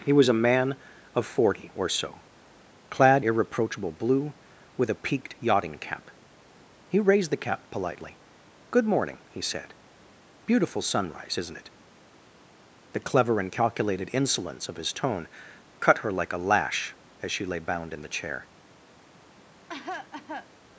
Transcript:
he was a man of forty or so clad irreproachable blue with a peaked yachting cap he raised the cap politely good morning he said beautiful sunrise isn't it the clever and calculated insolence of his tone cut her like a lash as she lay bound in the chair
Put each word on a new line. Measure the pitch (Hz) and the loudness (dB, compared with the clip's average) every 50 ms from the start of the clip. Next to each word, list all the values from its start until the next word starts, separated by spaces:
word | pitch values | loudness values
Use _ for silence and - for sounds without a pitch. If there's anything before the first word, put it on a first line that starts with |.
| - | 2
he | 143 143 | 6 6
was | 147 135 127 | 8 8 8
a | 117 113 113 | 6 4 4
man | 120 123 131 127 135 139 - - - - - - - - | 4 4 4 2 0 -4 -6 -12 -20 -20 -20 -20 -4 -2
of | 123 117 | -2 -2
forty | - - - 120 104 95 - - 87 - | 0 0 4 4 4 2 0 -8 -14 -6
or | - 95 | -4 -2
so | 85 - - - 69 - - - - - - - - - - - - - - - - | -2 -2 -4 -4 -8 -12 -16 -20 -20 -20 -20 -20 -20 -20 -20 -20 -20 -20 -20 -20 -14
clad | - - 135 131 135 139 113 | 0 4 6 6 6 6 4
irreproachable | 113 113 113 101 - - - 113 110 - 107 98 85 | 2 2 2 0 0 0 -2 -2 -2 -2 -6 -6 -8
blue | 78 - 113 117 131 135 143 151 - - - - - - - - - | -6 -4 0 2 2 2 0 -4 -10 -14 -20 -20 -20 -20 -20 -14 -2
with | - 127 110 | -2 0 0
a | 104 | 0
peaked | - - - 143 131 - - - - | -4 -2 -4 -4 -4 -4 -10 -14 -4
yachting | - 113 104 101 - 78 76 - | 0 2 2 2 2 -2 -12 -12
cap | - - - - - - - - - - - - _ - - - - - - - - - | -10 -10 -10 -10 -12 -20 -20 -20 -20 -20 -20 -20 _ -20 -20 -20 -20 -20 -20 -20 -10 0
he | - 202 | 0 4
raised | 214 190 196 208 185 147 | 4 6 4 4 2 0
the | 151 | -4
cap | - - 120 95 - - - | -4 -2 -4 -4 -6 -6 -10
politely | - 110 92 87 73 - 80 76 - - - - - - - - - - - - | -6 -6 -4 -4 -6 -8 -12 -14 -14 -20 -20 -20 -20 -20 -20 -20 -20 -20 -16 0
good | - 247 226 | 2 2 2
morning | 214 196 139 95 73 65 - - - | 4 0 0 0 -2 -6 -14 -18 -14
he | - 98 | -10 -8
said | 90 - - 80 - - - - - - - - - - - - - - - - - | -8 -6 -6 -8 -10 -12 -20 -20 -20 -20 -20 -20 -20 -20 -20 -20 -20 -20 -20 -14 -2
beautiful | - 233 247 175 - - 104 | 0 2 2 2 0 -2 -6
sunrise | 95 - - 113 95 82 73 - - - - | -4 -2 -2 -2 -2 -2 -8 -12 -10 -8 -6
isn't | 95 87 87 82 | -6 -6 -8 -12
it | - - - - - - - - - - - - - - - _ - - - - - - - _ - - - | -16 -18 -20 -20 -20 -20 -20 -20 -20 -20 -20 -20 -20 -20 -20 _ -20 -20 -20 -20 -20 -20 -20 _ -20 -20 -10
the | - 107 | -10 -8
clever | - - - 135 120 117 113 104 | -6 2 4 4 4 4 2 0
and | 95 92 | 0 -4
calculated | - - 117 113 - - 110 104 95 92 95 87 | 0 0 0 0 0 -2 -2 -2 0 -2 -4 -2
insolence | - 131 139 127 - - 92 85 65 - - - | 0 0 0 0 0 -4 -4 -8 -10 -10 -12 -12
of | 85 | -10
his | 82 80 - | -8 -8 -8
tone | - - - 135 110 87 80 - - - - - - - - - - - | -6 -4 -4 -2 -2 -4 -6 -10 -16 -20 -20 -20 -20 -20 -20 -20 -12 0
cut | - - 147 - | 4 4 4 4
her | - 110 | 2 -4
like | 95 90 85 - | -2 -2 -2 -2
a | 90 90 | -4 -4
lash | 90 95 104 98 78 64 - - - - - - - - - - | 2 4 4 4 4 0 -4 -6 -6 -8 -12 -18 -20 -20 -16 -10
as | - 92 | -8 -8
she | - - 104 | -6 -6 -6
lay | 90 90 85 | -6 -6 -6
bound | 80 90 90 85 82 80 | -4 -4 -6 -6 -6 -10
in | 80 76 | -12 -12
the | 73 73 | -12 -10
chair | - - - 82 69 62 - - - - - - - - - - - - - - - - - - - - - - - - - - 330 277 - 320 370 302 254 - - 294 - - 311 240 - - - - - - - | -8 -8 -6 -8 -8 -10 -12 -16 -20 -20 -20 -20 -20 -20 -20 -20 -20 -20 -20 -20 -20 -20 -20 -20 -20 -20 -20 -20 -20 -20 -16 -14 -14 -10 -8 -8 -8 -8 -10 -12 -16 -16 -12 -10 -12 -12 -12 -14 -20 -20 -20 -20 -20